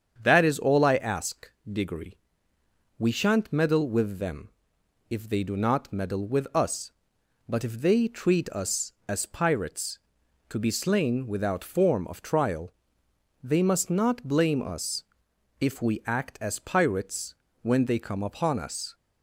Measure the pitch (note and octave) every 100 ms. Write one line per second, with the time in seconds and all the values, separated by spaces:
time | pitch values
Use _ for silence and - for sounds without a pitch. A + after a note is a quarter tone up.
0 | _ - A2+ D#3+ D#3+ C#3+ C3+ C#3+ D3 C3
1 | A2+ F#2 - - - _ - G2+ F#2 E2
2 | - - _ _ _ _ _ _ _ _
3 | A2+ A2+ G3+ A3 G#3+ D3 D#3+ D#3 D3 A2+
4 | G#2+ F#2+ F#2+ D2 - _ _ _ _ _
5 | _ A2+ A2 G2+ G2+ G2 A2+ C3+ - G2
6 | F#2+ G2 G2+ C3+ C3+ E3 A#2+ - - _
7 | _ _ _ _ - A2+ A#2+ A2+ D#3 A3+
8 | A3+ - - F3+ - G2 F#2+ - - _
9 | - G2+ - - E3+ C3 D#2+ - - -
10 | _ _ _ _ _ A#2 A2+ - F3+ G3+
11 | C#3 B2 B2+ G2+ G2+ F#2 - F3 F#3 A#2
12 | D#2+ E2 - D#3 C3 D#2+ F2+ _ _ _
13 | _ _ _ _ B2 D#3 F#3 F3+ - F3
14 | A3+ A#3+ C3+ D3 E3 C#3 - E2+ - -
15 | _ _ _ _ _ _ C3+ - A#2 G#2+
16 | - A#2+ - - G#2+ - - F#3 D#3+ F#2+
17 | - - - _ _ _ A2+ B2+ B2 A#2
18 | - G2 G2+ - E3 B2+ C#2+ - - -
19 | _ _